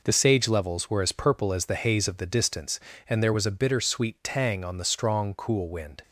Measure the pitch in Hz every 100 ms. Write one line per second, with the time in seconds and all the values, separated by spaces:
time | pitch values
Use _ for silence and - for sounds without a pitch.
0 | - - 135 135 117 107 90 87 - 104
1 | 92 - 147 131 101 92 - 98 117 107
2 | 98 90 87 117 - 87 73 - - -
3 | - 113 110 110 101 98 131 131 - -
4 | 117 - - 135 127 98 90 90 87 -
5 | 113 107 101 98 - 107 85 85 76 73
6 | -